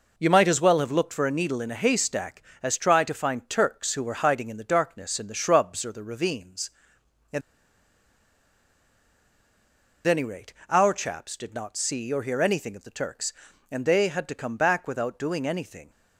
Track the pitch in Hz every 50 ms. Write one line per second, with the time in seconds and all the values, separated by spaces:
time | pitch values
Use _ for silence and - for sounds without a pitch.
0 | _ _ _ _ 160 160 180 196 196 175 165 139 160 185 175 156 143 123 135 170
1 | 165 - - - 143 135 139 156 180 156 135 120 117 113 117 113 190 254 262 208
2 | - - - 104 90 - _ - _ - - - - 131 - - - 185 170 165
3 | 156 - 147 - - 139 131 120 - _ - 226 208 139 - _ - - - 139
4 | 123 117 110 - - 151 143 117 117 113 110 107 110 - 170 170 156 - _ -
5 | 87 - - - 110 101 107 - - - 170 151 113 92 - - - 117 104 110
6 | 104 110 117 117 165 185 151 110 90 90 92 - - - _ _ _ _ _ _
7 | _ _ _ _ _ _ - 147 - _ _ _ _ _ _ _ _ _ _ _
8 | _ _ _ _ _ _ _ _ _ _ _ _ _ _ _ _ _ _ _ _
9 | _ _ _ _ _ _ _ _ _ _ _ _ _ _ _ _ _ _ _ _
10 | - 165 170 156 135 113 98 90 - - _ _ - - 165 180 196 202 190 -
11 | - 120 85 82 - - - - 123 101 107 120 107 101 _ - - - 143 123
12 | 113 120 143 143 117 131 123 131 160 196 202 156 - 117 101 98 _ - _ -
13 | 131 92 - - - - - - - - _ _ _ _ 139 127 127 151 170 196
14 | 202 185 143 180 165 - 143 - - 120 117 107 151 175 180 175 - - 127 123
15 | 120 123 - _ 139 151 180 165 131 139 170 185 147 - - 85 73 _ _ _
16 | _ _ _